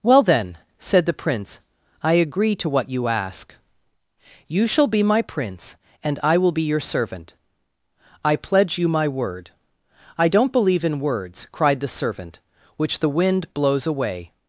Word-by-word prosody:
"Well 260 +5 +8
then," 110 - +1 0.2
said 185 -4 +3
the 170 - 0
prince, 120 - -5 0.4
"I 160 - +2
agree 180 +6 +2
to 170 - -3
what 135 -3 0
you 125 -2 -3
ask. 105 -5 -4 0.9
You 190 +9 +1
shall 290 +6 +3
be 215 -1 +2
my 210 +2 +4
prince 110 - -7 0.3
and 150 -2 -2
I 160 +3 +4
will 180 -1 +3
be 160 0 -1
your 155 -1 0
servant. 95 - -5 0.9
I 150 0 +3
pledge 195 0 +1
you 175 -1 +1
my 155 -2 +1
word." 95 -11 -6 0.7
"I 165 0 +4
don't 220 +9 +3
believe 185 -9 +2
in 150 -4 -1
words," 105 -11 -5
cried 145 -4 +2
the 140 - -4
servant, 90 -8 -6 0.4
"which 155 0 -2
the 155 - +2
wind 180 +4 0
blows 140 0 0
away. 110 - -4
155 Hz, 165 wpm, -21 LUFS, 125-180 Hz, 0.9 s, Well